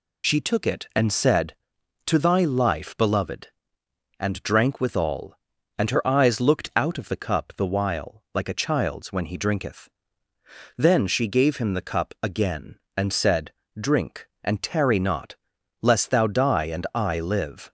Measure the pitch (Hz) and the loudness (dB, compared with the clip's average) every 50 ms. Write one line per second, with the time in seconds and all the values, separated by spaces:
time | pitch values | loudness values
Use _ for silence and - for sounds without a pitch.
0 | _ _ _ _ - - - 147 - - 240 220 - 104 90 82 - - _ - | _ _ _ _ -4 -2 -2 0 0 0 -2 0 0 -2 -4 -4 -12 -4 _ 0
1 | 113 107 - - - 139 104 85 80 82 - _ _ _ _ _ _ _ _ _ | 0 0 0 2 2 4 4 4 0 -2 -8 _ _ _ _ _ _ _ _ _
2 | _ - 165 151 139 175 175 185 180 156 127 127 123 110 78 78 80 - - - | _ 0 2 2 4 4 4 4 2 2 2 2 2 2 0 0 -6 -14 -2 0
3 | 117 104 104 104 92 76 65 58 - - _ _ _ _ _ _ _ _ _ _ | 2 2 2 0 0 -2 -8 -12 -14 -20 _ _ _ _ _ _ _ _ _ _
4 | _ _ _ _ - 98 92 - _ - 104 110 117 135 139 - 127 120 - 98 | _ _ _ _ -4 -4 -4 -4 _ 2 2 4 4 2 0 -2 -4 -2 0 0
5 | 82 78 71 67 - - - _ _ _ _ _ _ _ _ - 107 107 120 147 | 0 0 -2 -6 -8 -14 -18 _ _ _ _ _ _ _ _ -4 -2 0 0 0
6 | - 123 135 139 135 123 113 - 123 135 156 - - - _ 117 127 160 - - | 0 2 2 4 4 4 2 4 2 2 2 2 -2 -4 _ -2 -2 -2 -4 -6
7 | 104 - 95 - - - 104 82 - - - - 101 90 92 101 101 98 87 78 | -6 -6 -8 -8 -2 -2 -2 -2 -2 -6 -4 -4 -2 0 0 0 0 0 -2 -4
8 | - - - - _ _ _ 98 95 - 92 - - - 156 139 104 78 - - | -6 -10 -16 -20 _ _ _ -6 -4 -4 -6 -6 -4 -2 0 0 0 -2 -2 -6
9 | - - - 92 85 76 90 80 - 104 104 98 - 73 - - - _ _ _ | -12 -6 -4 -4 -4 -4 -6 -2 -2 -2 -2 -2 -4 -10 -12 -14 -20 _ _ _
10 | _ _ _ _ _ _ _ _ _ _ - - - - _ - 123 165 185 151 | _ _ _ _ _ _ _ _ _ _ -20 -20 -20 -16 _ 2 4 4 6 4
11 | 101 92 - - 120 104 98 127 135 151 143 - 120 104 95 92 - - - 92 | 2 0 0 -2 -2 2 2 4 4 2 2 0 -2 -2 -2 -2 -4 -2 -2 -2
12 | 82 _ - _ - 104 85 104 104 92 82 71 52 52 - _ _ _ _ - | -2 _ -6 _ -6 -4 -2 -2 -2 -2 -2 -6 -10 -16 -20 _ _ _ _ -2
13 | 101 101 - - - 104 90 82 80 - _ _ _ _ _ 110 104 135 147 123 | -2 -2 -2 0 2 2 2 2 -2 -8 _ _ _ _ _ -6 -2 0 0 0
14 | 80 - _ - - _ _ _ - - 110 104 - - - 165 143 131 113 95 | 0 -4 _ -18 -20 _ _ _ -4 -4 -4 -4 -4 -4 -2 0 2 2 2 2
15 | 92 98 85 - - _ - _ _ _ _ _ _ _ _ _ - 117 117 110 | 2 0 -2 -4 -6 _ -20 _ _ _ _ _ _ _ _ _ 2 2 4 4
16 | - - - 117 110 107 98 127 135 143 113 85 78 80 80 85 82 - - 117 | 2 0 2 2 2 2 2 2 2 2 2 0 0 -2 -4 -6 -6 -4 -4 -2
17 | 107 92 82 82 82 90 104 101 82 73 67 69 - - | -2 0 -2 -2 -2 -2 -2 -2 -2 -4 -8 -16 -20 -20